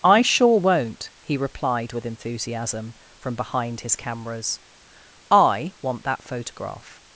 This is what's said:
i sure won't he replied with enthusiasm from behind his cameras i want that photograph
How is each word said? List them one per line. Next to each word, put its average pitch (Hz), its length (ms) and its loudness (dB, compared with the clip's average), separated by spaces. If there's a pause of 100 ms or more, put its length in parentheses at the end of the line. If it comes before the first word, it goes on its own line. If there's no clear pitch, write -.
i 196 180 8
sure 233 380 4
won't 170 520 0 (100)
he 147 160 -2
replied 123 560 -2
with 120 120 -6
enthusiasm 113 920 -6 (240)
from 123 160 -6
behind 117 460 -4
his 117 140 0
cameras 117 640 -8 (720)
i 156 520 4
want 123 220 -4
that 131 200 -4
photograph - 760 -10 (140)